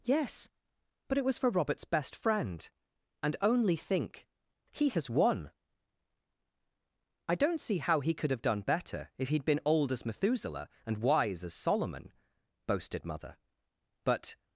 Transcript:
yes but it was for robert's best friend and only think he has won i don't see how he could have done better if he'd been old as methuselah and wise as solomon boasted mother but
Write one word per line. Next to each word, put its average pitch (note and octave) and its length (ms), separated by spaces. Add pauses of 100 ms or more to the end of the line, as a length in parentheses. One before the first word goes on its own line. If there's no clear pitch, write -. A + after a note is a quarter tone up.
yes - 460 (580)
but C4+ 100
it C4+ 80
was E3 120
for B3+ 120
robert's F3 360
best - 300
friend D3 540 (520)
and D3+ 200
only A3 340
think - 520 (440)
he D4 180
has D3+ 220
won B2 400 (1800)
i F3 80
don't D#4+ 260
see G3+ 160
how D#3 220
he D#3 160
could C#3+ 160
have B2 100
done G#2 200
better A2+ 580
if C3 100
he'd D3 160
been D3 180
old D3+ 280
as B2 140
methuselah A2+ 640 (180)
and A2 160
wise A#2 400
as F2 100
solomon C#3+ 580 (540)
boasted F#2 400
mother D#2 320 (680)
but - 320 (200)